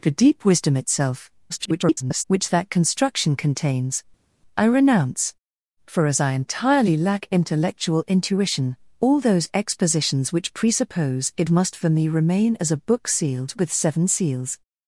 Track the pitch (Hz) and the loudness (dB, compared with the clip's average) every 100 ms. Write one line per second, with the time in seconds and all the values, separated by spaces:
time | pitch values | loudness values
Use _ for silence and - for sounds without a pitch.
0 | 160 143 262 - 202 180 156 131 - - | -2 4 4 4 2 2 2 -2 -2 -2
1 | 135 131 - _ _ - - 160 170 - | -2 -4 -12 _ _ -12 -4 0 2 0
2 | 127 - - 190 - 175 190 180 165 - | -2 -6 -2 -2 0 -2 0 0 0 0
3 | 269 - 160 139 151 135 147 127 127 - | -2 0 -2 0 -2 -2 -2 -2 -4 -6
4 | - - _ _ _ - 220 254 277 220 | -12 -20 _ _ _ 0 2 4 4 4
5 | 135 - - _ _ _ _ _ _ - | 0 -4 -8 _ _ _ _ _ _ -2
6 | 151 139 143 131 135 - 247 285 208 156 | 0 0 0 -2 -4 -4 2 2 2 2
7 | 180 202 - 185 165 151 170 - - 160 | 0 -2 0 0 2 0 -2 -2 -2 -2
8 | - 190 - 190 190 - 127 127 - _ | 0 0 0 -2 -2 -2 -4 -6 -16 _
9 | 247 294 247 180 160 196 214 - 175 160 | 2 2 2 0 0 -4 -6 -2 0 0
10 | - 135 131 165 - - 226 - 262 180 | 0 -2 -2 -4 -6 -2 0 0 -4 -2
11 | 143 127 131 - 165 170 185 - 165 160 | -2 -2 -4 -4 2 2 2 -2 0 2
12 | 156 160 160 185 226 226 156 147 - 240 | 2 2 2 2 0 0 -2 -4 0 -2
13 | - - 151 127 131 - 170 - 170 160 | 0 -2 -2 -4 -6 -4 -4 0 -2 0
14 | 185 - 175 127 127 - _ _ | 0 0 -2 -2 -8 -10 _ _